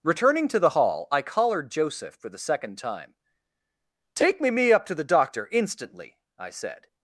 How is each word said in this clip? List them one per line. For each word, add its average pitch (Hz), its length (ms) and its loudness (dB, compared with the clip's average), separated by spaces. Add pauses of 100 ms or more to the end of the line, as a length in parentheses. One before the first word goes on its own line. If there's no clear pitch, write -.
Returning 277 440 2
to 226 120 0
the 170 120 6
hall, 95 420 2
I 143 80 2
collared 196 500 -2
Joseph 147 460 -4
for - 140 -14
the 92 80 -18
second 110 400 -4
time. 95 380 -10 (960)
"Take 381 260 2
me 262 100 2
me 240 220 2
up 208 140 4
to 190 80 -6
the 156 100 -6
doctor 135 440 2
instantly!" 127 680 -6 (220)
I 92 100 -12
said. - 400 -12 (160)